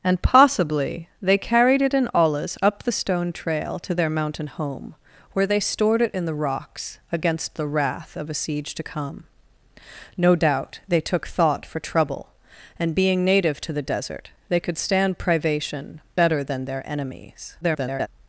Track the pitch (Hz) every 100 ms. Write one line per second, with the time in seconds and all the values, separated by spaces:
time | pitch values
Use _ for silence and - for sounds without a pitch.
0 | 190 185 - 254 277 - 156 151 139 -
1 | 165 _ 185 196 - 233 247 269 277 269
2 | 254 170 160 147 156 - 202 - - -
3 | - 180 175 - - 156 156 165 - 170
4 | 160 156 151 151 147 - 147 135 - -
5 | _ - _ - 196 208 - - 214 226
6 | 233 190 170 151 147 135 - - - -
7 | _ 165 170 160 - - 151 147 139 180
8 | 156 - 156 147 - 147 143 - - 156
9 | 143 165 - _ _ _ _ - - -
10 | - - 175 175 160 135 - - - 170
11 | - 170 - - 165 143 - 160 - 165
12 | 147 139 - _ _ - - - 170 160
13 | 190 185 185 196 170 143 - 147 139 113
14 | - 69 - _ _ 175 - 160 - 190
15 | 196 180 - 165 160 151 - 143 147 165
16 | _ - 170 151 143 131 131 135 - 147
17 | 135 113 104 - - - 170 147 127 135
18 | 110 _